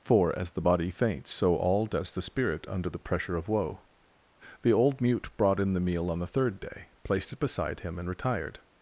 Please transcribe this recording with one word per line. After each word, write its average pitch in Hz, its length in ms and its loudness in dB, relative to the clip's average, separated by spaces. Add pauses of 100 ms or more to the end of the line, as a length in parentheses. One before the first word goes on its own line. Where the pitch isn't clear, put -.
For, 95 360 4
as 92 140 -6
the 90 120 -6
body 87 300 2
faints, 92 380 -2
so 90 280 2
all 98 320 0
does 87 260 -4
the 92 80 -4
spirit 98 460 -4
under 90 220 -4
the 87 100 -8
pressure - 360 -4
of 85 140 -4
woe. 104 300 -2 (800)
The 117 100 4
old 127 300 4
mute 120 360 2
brought 98 220 4
in 98 140 2
the 90 60 2
meal 87 320 0
on 85 80 -2
the 87 80 -4
third 123 320 0
day, - 300 -14 (140)
placed 95 300 -2
it - 60 -14
beside 85 400 -2
him, 87 180 -8
and 87 100 -6
retired. 92 520 -4 (220)